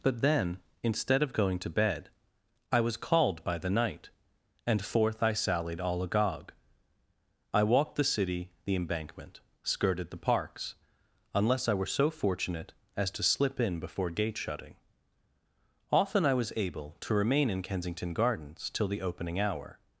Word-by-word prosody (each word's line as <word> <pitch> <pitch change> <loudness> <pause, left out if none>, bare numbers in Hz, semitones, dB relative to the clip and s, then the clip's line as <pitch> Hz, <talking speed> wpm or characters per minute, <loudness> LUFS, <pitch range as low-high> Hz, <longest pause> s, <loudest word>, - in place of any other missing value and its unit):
But 125 -4 +1
then, 135 - +2 0.2
instead 120 +4 +2
of 145 -4 +1
going 95 -4 +1
to 90 - -5
bed, 95 -2 +1 0.6
I 120 - +5
was 115 0 0
called 130 - +2
by 85 - -1
the 90 +3 -4
night, 115 +4 0 0.6
and 110 -5 +2
forth 110 +1 +1
I 110 -1 +4
sallied 85 -6 -1
all 90 -1 -1
agog. 100 +2 0 1.0
I 105 - +5
walked 125 +8 +3
the 145 - +4
city, 90 -9 0
the 100 - +1
embankment, 85 -3 -5 0.2
skirted 90 -3 0
the - - -10
parks, - - -1 0.6
unless 125 +5 +3
I 110 - +4
were 95 -1 -1
so 140 +2 +3
fortunate 95 - -2 0.2
as 100 -2 0
to - - -5
slip 140 -2 +3
in 95 -9 +1
before 90 +2 -3
gate 105 +5 -1
shutting. - - -6 1.1
Often 195 -3 +4
I 135 - +5
was 125 -4 0
able 85 -7 -4
to - - -2
remain 125 +7 +3
in 95 -2 -2
Kensington 90 -2 -4
Gardens 85 -8 -1
till 105 - 0
the 100 +1 -3
opening 85 -1 -3
hour. 95 -9 -3
100 Hz, 160 wpm, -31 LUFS, 90-120 Hz, 1.1 s, I